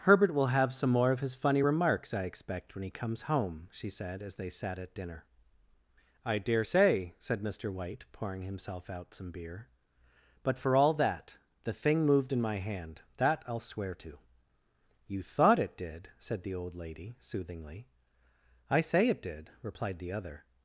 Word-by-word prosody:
"Herbert 200 Hz, -2 st, +9 dB
will 140 Hz, -2 st, +3 dB
have 130 Hz, 0 st, +3 dB
some 135 Hz, 0 st, +1 dB
more 125 Hz, +1 st, +5 dB
of 130 Hz, -, 0 dB
his 135 Hz, -2 st, -4 dB
funny 140 Hz, +1 st, +3 dB
remarks, 155 Hz, +4 st, +3 dB
I 95 Hz, -, -1 dB
expect, 90 Hz, +1 st, -8 dB
when 95 Hz, -, -6 dB
he 95 Hz, -, -7 dB
comes 115 Hz, 0 st, -6 dB
home," 90 Hz, -, -1 dB
she 105 Hz, -, -8 dB
said, 95 Hz, 0 st, -8 dB
as 100 Hz, -2 st, -10 dB
they 95 Hz, -2 st, -6 dB
sat 95 Hz, +1 st, -5 dB
at 90 Hz, 0 st, -12 dB
dinner. 85 Hz, -6 st, -10 dB, 1.0 s
"I 110 Hz, -2 st, +1 dB
dare 110 Hz, +2 st, +2 dB
say," 110 Hz, -, +4 dB
said 115 Hz, -4 st, -3 dB
Mister 105 Hz, 0 st, -4 dB
White, 90 Hz, -2 st, -8 dB
pouring 95 Hz, 0 st, -7 dB
himself 95 Hz, -1 st, -9 dB
out 90 Hz, -2 st, -10 dB
some 90 Hz, -2 st, -10 dB
beer; 85 Hz, +6 st, -12 dB, 0.7 s
"but 130 Hz, -1 st, 0 dB
for 130 Hz, +1 st, +2 dB
all 145 Hz, +3 st, +8 dB
that, 150 Hz, -2 st, -1 dB, 0.3 s
the -, -, -2 dB
thing 155 Hz, +1 st, +2 dB
moved 140 Hz, -1 st, +4 dB
in 120 Hz, -, +2 dB
my 110 Hz, -2 st, -1 dB
hand; 95 Hz, -5 st, -8 dB
that 155 Hz, -, +3 dB
I'll 115 Hz, -1 st, -3 dB
swear 100 Hz, -5 st, -6 dB
to." 80 Hz, -3 st, -15 dB, 0.9 s
"You 100 Hz, -1 st, -6 dB
thought -, -, +6 dB
it -, -, -3 dB
did," 85 Hz, 0 st, -10 dB
said 105 Hz, -6 st, -5 dB
the 95 Hz, -, -5 dB
old 90 Hz, -1 st, -7 dB
lady 85 Hz, +6 st, -11 dB
soothingly. 90 Hz, -, -9 dB, 0.8 s
"I 160 Hz, -, +5 dB
say 170 Hz, +8 st, +4 dB
it 230 Hz, -, +1 dB
did," 80 Hz, +1 st, -10 dB
replied 95 Hz, -4 st, -6 dB
the 90 Hz, 0 st, -7 dB
other. 85 Hz, -8 st, -8 dB
100 Hz, 185 wpm, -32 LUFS, 90-130 Hz, 1.0 s, Herbert